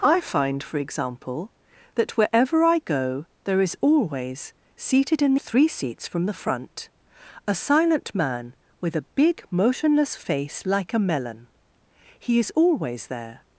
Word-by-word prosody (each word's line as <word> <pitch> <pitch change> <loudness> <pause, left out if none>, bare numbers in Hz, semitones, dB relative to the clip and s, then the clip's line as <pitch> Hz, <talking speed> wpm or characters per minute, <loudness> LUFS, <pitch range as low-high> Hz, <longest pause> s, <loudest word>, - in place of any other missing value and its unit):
I 325 +4 +6
find, 140 - -1
for 150 - -4
example, 130 - -6 0.4
that 230 0 -1
wherever 245 +9 +4
I 335 0 +5
go 135 - -2 0.2
there 195 -1 +1
is 190 -3 0
always 150 - +1 0.2
seated 275 +3 +2
in 275 -2 +5
three 275 +3 +4
seats 130 - -6
from 175 0 -2
the 205 +1 -3
front, - - -5 0.6
a 205 - +2
silent 305 - +2
man 125 -7 -3 0.3
with 170 -2 -3
a 160 - -2
big 320 +4 +3
motionless 275 - +2
face 140 +6 -4
like 195 0 -1
a 225 - +2
melon. 125 - -2 0.7
He 235 -1 +1
is 230 - 0
always 310 - +2
there. 115 -2 -10
195 Hz, 145 wpm, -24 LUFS, -, 0.7 s, I